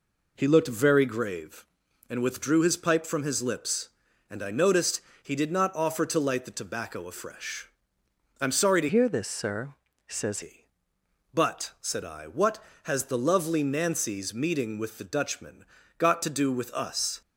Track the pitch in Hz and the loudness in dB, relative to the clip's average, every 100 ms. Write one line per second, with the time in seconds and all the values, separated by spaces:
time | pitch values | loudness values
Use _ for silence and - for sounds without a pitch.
0 | _ _ _ - 139 160 156 110 143 143 | _ _ _ -2 6 6 6 2 6 6
1 | 131 110 110 87 78 - _ _ _ _ | 4 0 -4 -6 -10 -18 _ _ _ _
2 | _ 120 123 - 131 160 170 170 170 160 | _ -2 -2 -2 2 4 4 0 2 0
3 | 160 160 143 120 123 101 - - - _ | 0 -4 -2 -2 -2 -4 -4 -6 -6 _
4 | _ _ _ 101 101 110 190 180 - - | _ _ _ -10 -6 2 4 4 2 -4
5 | _ - - 139 151 185 190 160 160 156 | _ -20 -6 -2 0 2 0 0 -2 0
6 | 156 165 139 127 123 - 101 113 107 101 | 0 2 2 -2 -4 -12 -8 -8 -6 -8
7 | 87 - 87 - - - - _ _ _ | -10 -12 -14 -12 -10 -10 -14 _ _ _
8 | _ _ _ _ 135 - 196 185 147 214 | _ _ _ _ -2 2 4 4 4 4
9 | 247 139 - - 104 104 139 - _ _ | 4 0 -4 -4 -4 -4 -8 -14 _ _
10 | - - 110 104 - - _ _ _ _ | -12 -4 -4 -4 -10 -20 _ _ _ _
11 | _ _ _ - 139 - - _ - 107 | _ _ _ 0 0 0 -12 _ -6 -6
12 | 90 78 78 113 214 214 - - - 135 | -8 -12 -10 0 0 0 -18 -16 -4 -2
13 | - 123 135 190 160 165 143 139 170 156 | -2 0 2 2 2 0 0 0 0 -2
14 | - 98 95 110 160 156 113 107 110 - | -4 -4 -6 -4 -2 0 -2 -4 -6 -8
15 | 98 147 139 - 76 - - - _ _ | -6 -4 -2 -6 -12 -20 -20 -20 _ _
16 | 165 165 165 139 139 123 117 - 104 - | 2 2 -2 0 0 0 -4 -6 -4 -4
17 | - - _ | -4 -6 _